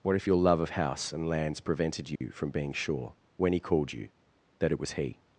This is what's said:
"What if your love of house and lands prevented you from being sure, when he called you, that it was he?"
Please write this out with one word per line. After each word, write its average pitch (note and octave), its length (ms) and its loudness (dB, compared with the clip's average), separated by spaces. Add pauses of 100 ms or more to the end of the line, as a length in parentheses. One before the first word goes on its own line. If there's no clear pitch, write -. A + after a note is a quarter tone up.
"What F#2+ 120 4
if F#2+ 120 0
your F#2 120 6
love F2 220 6
of E2 120 -2
house C#2+ 400 -4
and D#2+ 160 -4
lands D#2 320 -2
prevented D#2+ 500 -2
you C#2 200 -6
from - 200 -6
being C#2+ 220 -4
sure, C2 440 -6 (200)
when F2+ 180 2
he F2 60 2
called D2+ 320 2
you, G#1+ 180 -12 (500)
that E2 120 2
it D#2 80 0
was C#2+ 140 -6
he?" C2+ 260 -4 (180)